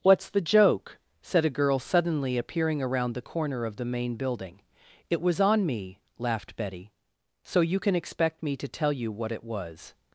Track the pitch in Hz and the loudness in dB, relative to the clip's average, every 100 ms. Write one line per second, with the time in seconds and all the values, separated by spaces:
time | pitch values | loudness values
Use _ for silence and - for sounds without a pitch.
0 | 190 190 - 202 165 214 202 101 - - | 6 6 4 -4 4 6 6 4 -4 -20
1 | _ _ - 175 151 135 143 135 - 175 | _ _ 0 2 2 2 2 0 2 0
2 | 170 156 131 123 - 165 160 151 131 131 | 2 -2 0 -2 -2 -2 0 0 0 0
3 | 123 120 - 165 151 127 117 107 120 123 | -2 -4 -6 -4 -2 -2 -4 -4 -4 -2
4 | 123 113 131 120 90 98 _ _ - - | -4 -2 -4 -4 -8 -12 _ _ -20 -20
5 | _ 170 180 165 196 220 180 117 92 - | _ 0 0 2 2 4 2 -2 -6 -12
6 | _ - 120 113 - - 101 90 104 _ | _ -6 -2 -2 -4 -6 -6 -6 -14 _
7 | _ _ _ _ - 185 170 185 214 180 | _ _ _ _ -2 0 2 2 0 0
8 | - - 160 _ 156 139 135 - 151 143 | -4 -2 -2 _ -6 -4 -6 -2 -2 0
9 | 113 104 110 110 113 107 85 82 - _ | -4 -4 -6 -6 -6 -6 -6 -12 -20 _
10 | _ | _